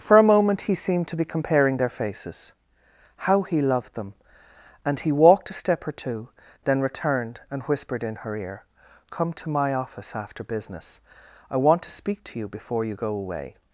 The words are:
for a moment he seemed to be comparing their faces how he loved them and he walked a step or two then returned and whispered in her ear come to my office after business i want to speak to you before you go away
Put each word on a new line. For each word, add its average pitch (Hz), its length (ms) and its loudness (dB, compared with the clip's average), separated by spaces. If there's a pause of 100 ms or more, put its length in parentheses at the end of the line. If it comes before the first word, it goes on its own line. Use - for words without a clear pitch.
for 214 160 8
a 220 60 10
moment 208 400 4
he 202 100 0
seemed 175 360 0
to - 60 -6
be 160 80 -2
comparing 143 540 2
their 127 100 2
faces - 640 -6 (640)
how 196 260 2
he 160 180 -2
loved 131 320 0
them 104 220 -10 (680)
and 143 160 -2
he 156 120 -2
walked 165 400 6
a - 20 -4
step - 340 -2
or 151 40 -6
two 117 380 -8 (340)
then 135 180 2
returned 131 600 -2 (100)
and 139 120 -8
whispered 131 400 -4
in 110 120 -6
her 107 200 -8
ear 98 280 -8 (480)
come 170 220 -2
to - 160 -6
my 143 260 0
office - 400 -6
after 107 280 -10
business 104 580 -8 (500)
i 135 60 -2
want 151 260 4
to - 80 -8
speak - 340 -6
to - 140 -10
you 107 100 -6
before 113 340 -6
you 110 120 -6
go 107 160 -4
away 90 460 -6 (180)